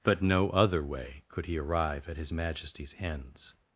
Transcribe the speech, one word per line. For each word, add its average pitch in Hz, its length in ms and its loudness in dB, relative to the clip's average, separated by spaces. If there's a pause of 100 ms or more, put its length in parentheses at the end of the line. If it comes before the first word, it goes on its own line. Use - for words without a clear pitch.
But 95 180 4
no 95 280 4
other 92 340 6
way 67 460 -8
could - 180 -6
he 82 120 -4
arrive 76 500 -2
at 80 80 -8
his 80 160 -6
Majesty's 80 680 -6
ends. 73 560 -8 (200)